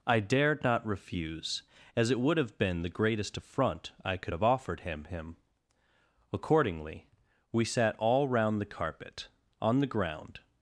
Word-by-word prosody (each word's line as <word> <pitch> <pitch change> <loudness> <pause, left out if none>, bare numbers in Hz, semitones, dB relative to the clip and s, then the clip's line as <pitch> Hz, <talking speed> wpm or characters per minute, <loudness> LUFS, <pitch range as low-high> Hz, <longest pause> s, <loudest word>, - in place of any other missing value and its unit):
I 120 -2 +6
dared 140 +8 +3
not 120 -3 +2
refuse, 90 -6 -4 0.3
as 115 0 +3
it 130 - +2
would 150 +7 +3
have 125 -9 0
been 90 -6 0
the 90 - -4
greatest 105 +1 0
affront - - -2
I - - -1
could - - -7
have - - -2
offered 130 -10 +2
him 80 -4 -7
him. 80 0 -11 1.0
Accordingly, 85 - +1 0.4
we 115 0 +3
sat 115 -1 +1
all 125 +6 +4
round 110 -4 +2
the 105 - -3
carpet, - - -8 0.3
on 110 +5 +3
the 140 - +3
ground. 95 - -4
110 Hz, 160 wpm, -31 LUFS, 90-125 Hz, 1.0 s, I